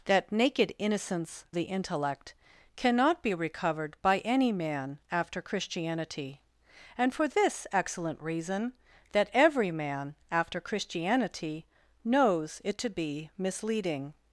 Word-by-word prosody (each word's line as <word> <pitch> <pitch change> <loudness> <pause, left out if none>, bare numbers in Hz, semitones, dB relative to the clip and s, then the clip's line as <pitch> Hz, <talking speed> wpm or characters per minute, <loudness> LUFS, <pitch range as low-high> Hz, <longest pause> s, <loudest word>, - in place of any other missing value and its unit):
That 190 -1 +4
naked 235 0 +4
innocence 190 -5 -2
the 175 - +1
intellect 165 -6 -3 0.4
cannot 255 +7 +4
be 220 -6 +1
recovered 160 -2 -2
by 195 0 +6
any 250 +4 +3
man 150 -7 -3
after 175 +1 -1
Christianity; 165 - -5 0.6
and 250 +1 +3
for 310 -1 +2
this 370 +5 +2
excellent 175 -3 -1
reason, 185 +9 -3 0.4
that 205 0 +4
every 260 - +7
man 145 -3 -5 0.2
after 170 +1 +1
Christianity 180 -5 -2 0.4
knows 230 - +3
it 205 +1 -3
to 245 - -1
be 155 -4 -5
misleading. 185 -7 -3
185 Hz, 115 wpm, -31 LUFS, 160-225 Hz, 0.6 s, every